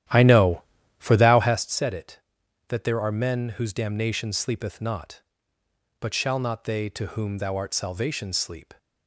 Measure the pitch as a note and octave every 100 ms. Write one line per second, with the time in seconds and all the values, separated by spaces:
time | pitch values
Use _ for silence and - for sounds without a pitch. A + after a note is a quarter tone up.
0 | _ A#2+ B2 A#2 F#2+ E2+ _ _ _ _
1 | - A2 A#2 A#2+ A2+ A#2 - - C3 F2+
2 | - - _ _ _ _ _ A#2 - A#2
3 | G#2+ G#2+ B2 B2 A#2+ A2 A#2 A2 G#2+ G#2
4 | A2+ G#2+ A2+ G2 - A2+ G2+ - A2+ G2+
5 | C#2+ - _ _ _ _ _ _ _ _
6 | A2+ - C3+ C3 B2 A2+ - G#2+ G#2+ -
7 | G2 - G#2 G2 G2 F#2+ G2 - F#2+ F2+
8 | C3+ - G2+ F#2 - D#2+ _ - _ _